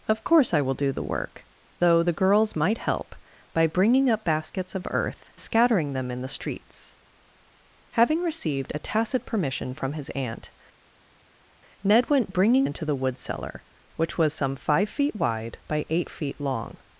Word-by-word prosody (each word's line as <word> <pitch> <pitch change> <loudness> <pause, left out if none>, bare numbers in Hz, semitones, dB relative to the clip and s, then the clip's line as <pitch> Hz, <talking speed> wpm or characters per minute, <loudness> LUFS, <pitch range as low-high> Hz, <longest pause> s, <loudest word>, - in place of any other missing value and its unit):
Of 220 0 +1
course 315 - +5
I 150 - +4
will 135 -1 0
do 140 +1 0
the - - -4
work, - - -5 0.3
though 170 -1 +5
the 175 0 +1
girls 205 +5 +3
might 180 +9 +1
help - - -3 0.4
by 165 0 +4
bringing 230 - +4
up 220 -2 0
baskets 160 +3 -2
of 190 - -4
earth - - -3
scattering 225 - +3
them 130 -1 -3
in 125 0 -5
the 130 - -5
streets." - - -6 0.9
Having 305 +9 +3
received 155 - -2
a - - -1
tacit 225 +8 -1
permission 140 - -2
from 135 0 -4
his 150 -3 -6
aunt, 130 -5 -5 1.3
Ned 215 +5 +5
went 265 -9 +2
bringing 230 +9 +3
into 165 - -3
the 150 - +1
wood 130 -1 -2
cellar, - - -6 0.3
which 165 +1 -1
was 155 -3 +3
some 140 -3 -1
five 150 +9 +1
feet 285 -2 -1
wide 115 - -2
by 150 -1 -2
eight 165 +2 0
feet 145 -1 -6
long. 135 -2 -4
165 Hz, 170 wpm, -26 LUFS, 140-220 Hz, 1.3 s, course